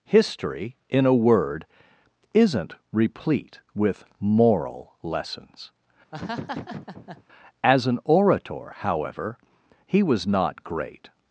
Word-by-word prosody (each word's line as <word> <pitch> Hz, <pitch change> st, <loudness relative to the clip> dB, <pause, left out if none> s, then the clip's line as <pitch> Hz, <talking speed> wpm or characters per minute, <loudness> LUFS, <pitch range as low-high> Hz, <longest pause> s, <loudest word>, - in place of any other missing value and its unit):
"History, 195 Hz, -, +1 dB
in 135 Hz, +1 st, +3 dB
a 130 Hz, -, +6 dB
word, 120 Hz, -2 st, +3 dB, 0.7 s
isn't 220 Hz, -2 st, +3 dB, 0.2 s
replete 110 Hz, +1 st, -1 dB, 0.2 s
with -, -, -1 dB, 0.2 s
moral 100 Hz, -, +2 dB
lessons." -, -, -8 dB, 1.9 s
"As 130 Hz, 0 st, +5 dB
an 125 Hz, -1 st, +1 dB
orator, 185 Hz, +5 st, +2 dB
however, -, -, -5 dB, 0.5 s
he 195 Hz, +2 st, +3 dB
was 120 Hz, -, 0 dB
not 95 Hz, -2 st, -1 dB
great." -, -, -9 dB
125 Hz, 90 wpm, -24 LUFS, 110-155 Hz, 1.9 s, a